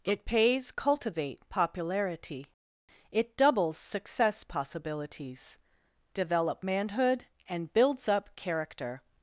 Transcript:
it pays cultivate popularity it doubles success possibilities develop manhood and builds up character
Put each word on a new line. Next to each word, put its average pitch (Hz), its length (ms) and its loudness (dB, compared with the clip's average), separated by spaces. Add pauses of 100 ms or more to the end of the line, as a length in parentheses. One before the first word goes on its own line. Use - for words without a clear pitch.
it 208 220 -2
pays 240 460 2
cultivate 180 760 -2
popularity 170 960 -2 (640)
it 226 260 -2
doubles 214 400 4
success - 640 -2
possibilities 147 1120 -8 (560)
develop 170 520 0
manhood 208 640 0 (240)
and 170 240 -6
builds 262 340 4
up 202 280 0
character 151 680 -6 (200)